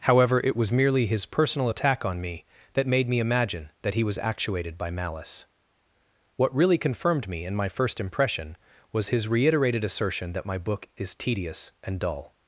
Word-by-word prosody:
However, 125 0 +6
it 135 - +1
was 115 -2 +1
merely 130 0 +4
his 110 -2 +1
personal 145 -5 +1
attack 130 +3 +1
on 90 -2 -3
me 85 -2 -7 0.3
that 135 0 +2
made 130 -1 +3
me 125 -1 +2
imagine 115 -10 0
that 100 -2 -1
he 115 0 +2
was 105 -2 -1
actuated 95 -6 -2
by 85 - -4
malice. 85 -3 -3 0.9
What 130 0 +2
really 170 +3 +5
confirmed 150 - 0
me 85 -1 -6
in 95 +3 -5
my 100 -1 0
first 125 +7 -1
impression 95 - -1 0.4
was 110 -2 +2
his 115 -3 +1
reiterated 125 -1 +3
assertion 95 -3 0
that - - -6
my 95 -1 -3
book 100 +3 -5
is 95 -2 -1
tedious 95 -10 -2
and 95 -1 -5
dull. - - -5
110 Hz, 185 wpm, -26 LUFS, 95-130 Hz, 0.9 s, However